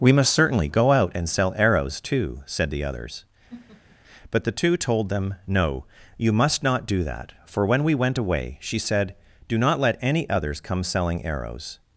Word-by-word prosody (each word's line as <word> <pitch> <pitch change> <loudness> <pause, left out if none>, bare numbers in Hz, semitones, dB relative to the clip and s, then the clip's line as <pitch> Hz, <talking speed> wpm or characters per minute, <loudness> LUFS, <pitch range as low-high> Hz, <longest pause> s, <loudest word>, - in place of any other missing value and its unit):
"We 125 0 +8
must 135 -1 +6
certainly 130 - +4
go 115 - +4
out 130 -10 +3
and 85 -1 -4
sell 95 +2 +1
arrows, 105 -11 +2
too," 70 - -3
said 75 - -2
the 75 -1 -4
others. 65 -4 -8 1.1
But - - 0
the - - -1
two 170 0 +2
told 115 - 0
them: 100 0 -3
"No, 80 -9 0 0.3
you 115 -1 +1
must 125 +9 +3
not 130 -2 +1
do 95 -4 -1
that. 60 -3 -9
For 100 - -1
when 125 +8 +2
we 160 -1 +3
went 130 0 0
away, 75 - -3
she 80 +9 -4
said: 100 -3 -1 0.3
'Do 115 -1 0
not 140 +6 +3
let 120 -5 +2
any 145 +4 0
others 75 0 -2
come 90 +3 -4
selling 90 -2 -2
arrows.'" 65 -7 -7
100 Hz, 190 wpm, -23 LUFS, 80-125 Hz, 1.1 s, We